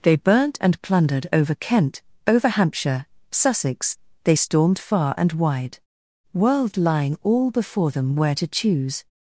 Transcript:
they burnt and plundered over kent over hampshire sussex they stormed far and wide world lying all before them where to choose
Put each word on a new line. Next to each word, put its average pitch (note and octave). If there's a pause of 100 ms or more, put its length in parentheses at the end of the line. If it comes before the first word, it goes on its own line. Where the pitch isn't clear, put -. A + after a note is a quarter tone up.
they E3
burnt B3
and F3+
plundered D3
over D#3
kent F#3+ (240)
over A#3
hampshire D3 (260)
sussex - (260)
they D#3+
stormed E3
far D#3
and E3+
wide C#3+ (540)
world B3
lying D#3
all B3
before G3
them C3+
where D3
to E3
choose C#3 (180)